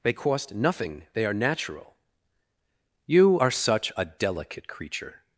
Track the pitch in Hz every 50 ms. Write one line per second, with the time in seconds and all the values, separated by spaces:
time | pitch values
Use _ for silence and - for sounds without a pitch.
0 | _ 120 120 - - 147 135 139 - - - 104 120 170 185 - - 80 76 76
1 | 82 _ _ 110 110 104 101 104 117 135 - - - - 78 73 - - _ _
2 | _ _ _ _ _ _ _ _ _ _ _ _ _ _ _ _ _ _ _ _
3 | _ - 151 180 190 196 185 165 131 127 - - - 123 110 110 - - - 95
4 | 95 82 - _ 107 98 92 82 76 _ - - - - - - 82 78 - -
5 | - 67 - - _ _ _